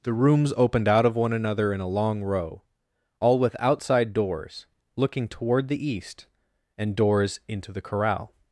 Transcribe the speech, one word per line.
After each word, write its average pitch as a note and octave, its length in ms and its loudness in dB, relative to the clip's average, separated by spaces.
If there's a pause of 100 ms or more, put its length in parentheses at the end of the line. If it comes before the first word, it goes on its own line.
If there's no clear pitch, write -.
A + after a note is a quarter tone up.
The A#2+ 100 -2
rooms C#3+ 440 4
opened A#2+ 300 2
out A2 180 6
of A#2 100 2
one A#2 160 0
another G#2+ 400 0
in G2 80 -2
a F#2+ 80 -4
long G#2 360 0
row, F#2+ 400 -4 (560)
all B2 180 4
with B2 220 0
outside B2 540 0
doors F#2 520 -4 (300)
looking B2+ 320 -2
toward B2+ 400 -2
the C#3+ 180 -4
east G#2+ 400 -8 (500)
and G#2+ 200 -4
doors G#2 520 2
into G#2 240 -8
the F#2+ 100 -8
corral. G#2 500 -4 (200)